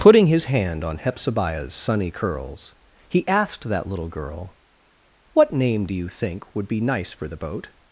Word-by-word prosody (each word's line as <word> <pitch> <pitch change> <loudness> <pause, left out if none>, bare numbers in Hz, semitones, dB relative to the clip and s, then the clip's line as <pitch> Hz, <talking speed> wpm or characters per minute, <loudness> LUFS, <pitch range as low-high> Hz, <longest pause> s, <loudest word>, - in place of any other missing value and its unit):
Putting 215 0 +12
his 165 0 +4
hand 95 -12 0
on 80 -1 -4
Hepzebiah's 100 - -2
sunny 105 -6 +1
curls, - - -5 0.4
he 180 - +2
asked 200 - +1
that 100 -5 -1
little 95 -4 -6
girl: 85 +3 -10 0.8
"What 305 -2 +7
name 115 -7 +1
do 100 - -4
you 90 -1 -4
think 95 +1 -7
would 100 -2 -3
be 110 -1 -1
nice 120 -6 -1
for - - -8
the - - -11
boat?" - - -8
105 Hz, 175 wpm, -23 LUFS, 85-135 Hz, 0.8 s, Putting